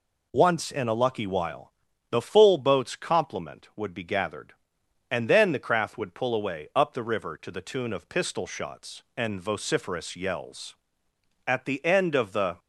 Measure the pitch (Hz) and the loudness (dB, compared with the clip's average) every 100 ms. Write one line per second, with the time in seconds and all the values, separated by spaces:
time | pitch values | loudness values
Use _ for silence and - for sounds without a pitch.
0 | _ _ _ 120 175 170 - 143 120 113 | _ _ _ 4 4 4 -4 -4 -2 2
1 | 127 - 101 92 82 65 - _ _ _ | 0 0 -2 -2 -2 -8 -18 _ _ _
2 | _ 120 - 208 208 170 131 135 120 - | _ -4 4 8 8 8 4 2 2 -12
3 | - 165 151 98 78 65 - - 104 87 | 2 2 2 -6 -8 -14 -18 -8 -8 -8
4 | 87 101 87 76 - _ _ _ _ _ | -4 -2 -2 -8 -18 _ _ _ _ _
5 | _ 123 117 190 208 131 - 117 104 - | _ -4 4 4 4 0 0 0 0 -6
6 | 107 - 127 113 104 80 76 131 147 - | -10 -4 -2 -2 -2 -6 -2 0 0 -2
7 | 113 104 85 85 - 92 - 135 120 95 | -4 -4 -4 -10 -10 -10 -8 -6 -6 -6
8 | _ 175 170 - 92 - 76 62 - - | _ -4 -4 -6 -8 -8 -10 -12 -18 -18
9 | _ - 113 98 92 104 - 151 - 87 | _ -6 -4 -4 -4 -4 -2 -2 -2 -6
10 | - 85 92 82 64 67 - _ _ _ | -8 -6 -4 -4 -8 -16 -18 _ _ _
11 | _ _ _ _ - 127 - 139 165 190 | _ _ _ _ -4 -4 -2 -2 2 2
12 | 180 139 101 104 95 90 | 4 0 0 0 -2 -2